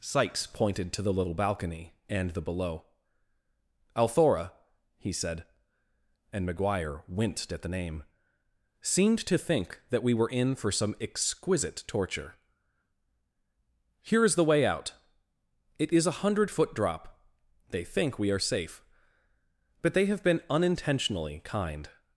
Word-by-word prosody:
Sykes - - +1
pointed 100 -4 -2
to 100 - -3
the 100 -1 +1
little 90 -3 -1
balcony 85 -4 -3 0.2
and 95 -3 -2
the 85 - -5
below. 85 0 -5 1.1
"Althora," 115 +8 +4 0.4
he - - -6
said, 85 0 -4 0.9
and 95 -3 -3
McGuire 90 -5 -2
winced 100 0 -3
at - - -6
the - - -8
name, 85 -3 -6 0.8
"seemed 215 +5 +4
to 175 - +3
think 160 - -2
that - - 0
we 120 -1 +4
were 115 0 +2
in 130 +1 +1
for 110 -5 -2
some 105 +2 +1
exquisite - - 0
torture. - - -4 1.6
Here 225 +1 +3
is 215 - +6
the 170 - +6
way 155 -2 +6
out. - - 0 0.9
It 155 +2 0
is 165 +1 +6
a 180 - -1
hundred 210 0 +3
foot 155 - +1
drop; 85 -7 -3 0.4
they - - -4
think - - -1
we 100 -1 +1
are 100 -1 +1
safe; 95 - -2 1.0
but 170 -2 +2
they 190 +2 +5
have 205 -1 -1
been 175 -3 +3
unintentionally 135 - 0
kind." 80 -7 -6
105 Hz, 140 wpm, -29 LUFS, -, 1.6 s, is